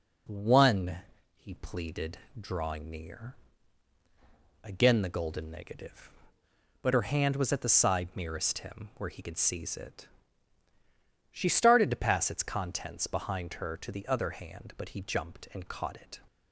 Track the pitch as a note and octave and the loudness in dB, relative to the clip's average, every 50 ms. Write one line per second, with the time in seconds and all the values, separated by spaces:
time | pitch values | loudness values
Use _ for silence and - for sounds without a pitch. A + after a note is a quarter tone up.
0 | _ _ _ _ _ - G#2 G2+ G2+ A2 B2 C3+ C#3 C3 G#2+ F#2+ F#2 F2+ D#2+ F2 | _ _ _ _ _ -10 -8 -4 4 6 8 8 8 8 6 2 0 -2 -4 -8
1 | - - - _ _ _ _ _ _ G#2 F#2 - - - - F2+ E2+ E2 D#2+ - | -10 -16 -20 _ _ _ _ _ _ -14 -10 -10 -10 -6 -4 -4 -4 -4 -4 -6
2 | D#2+ D#2+ E2 - - - - A#2 G2 - F#2+ E2+ D#2+ D#2 D#2 D#2 D2+ D#2+ D#2+ D#2+ | -6 -6 -6 -10 -18 -16 -14 -14 -8 -4 -4 -2 -2 -2 -4 -4 -6 -8 -8 -10
3 | D#2 F2+ - - A#2 B2 - - - _ _ _ _ _ _ _ _ _ _ _ | -10 -12 -12 -12 -12 -14 -14 -16 -20 _ _ _ _ _ _ _ _ _ _ _
4 | _ _ _ _ - - - _ _ _ _ _ - G#2+ G2 - A#2+ B2+ A#2+ A2 | _ _ _ _ -20 -20 -20 _ _ _ _ _ -12 -12 2 6 6 8 8 6
5 | F#2+ F2+ - F2 E2+ D#2+ E2 F2+ D#2+ D#2+ D#2+ D#2+ E2+ - - D2+ D#2+ - - - | 2 0 -2 -2 -4 -2 -4 -6 -8 -8 -10 -12 -10 -12 -12 -12 -12 -14 -16 -18
6 | - - - - - - _ _ _ _ _ _ _ _ _ _ - B2+ B2+ A#2+ | -20 -20 -20 -20 -20 -20 _ _ _ _ _ _ _ _ _ _ 0 2 2 2
7 | G2+ - D3 C#3+ C#3+ C#3 C#3 C3+ C#3 - C#3+ C3+ - A#2 - - - G#2 F#2 F2+ | 2 2 2 2 2 2 2 0 0 0 0 0 2 2 4 4 6 4 4 2
8 | F2+ F2 - F#2+ E2+ E2 D#2+ D#2+ - - - - - F#2 - - G2+ G#2 - - | 0 -4 -6 -6 -6 -4 -4 -2 -2 -2 -4 -4 -8 -10 -10 -10 -14 -14 -8 -8
9 | G#2 F2 - - - - E2 - - - F#2 E2+ E2 E2 - - A1+ B1 - - | -8 -8 -8 -8 -10 -8 -4 0 0 0 0 -2 -6 -8 -8 -8 -10 -12 -14 -18
10 | - - - - _ _ _ _ _ _ _ _ _ _ _ _ _ _ _ _ | -20 -20 -20 -20 _ _ _ _ _ _ _ _ _ _ _ _ _ _ _ _
11 | _ _ _ _ _ _ _ - - F3 - - - A#3 A#3+ A#3+ G#3+ B2 A#2 - | _ _ _ _ _ _ _ 0 0 2 2 8 8 8 10 10 6 4 2 0
12 | - A2 G2 E2+ - - - - - - - G#2+ F#2 F2+ - - - E2 E2 F2 | 2 2 2 2 2 -2 -2 -4 -6 -2 -2 -4 -4 -2 -6 -6 -8 -8 -8 -8
13 | - - - F2 - - G2 F#2 F2 E2+ - - F#2 E2 D#2+ - - - G#2+ G2+ | -6 -4 -4 -4 -2 -2 -4 -4 -4 -6 -6 -6 -6 -6 -6 -6 -8 -8 -8 -8
14 | - - C3 A#2+ G2+ E2+ - - F2 E2 F2 F#2+ - - - - - - - G2+ | -2 -2 0 0 0 -4 -4 -8 -12 -14 -14 -14 -14 -14 -10 -10 -10 -8 -6 -8
15 | F#2+ - - G2+ D2+ E2 D#2 - - - - G2 F2+ - - - - C#2+ - - | -6 -2 -2 -2 -2 -2 -12 -16 -16 -10 -10 -10 -8 -8 -6 -4 -4 -6 -6 -10
16 | - - - - - - _ _ _ _ | -16 -16 -18 -18 -18 -20 _ _ _ _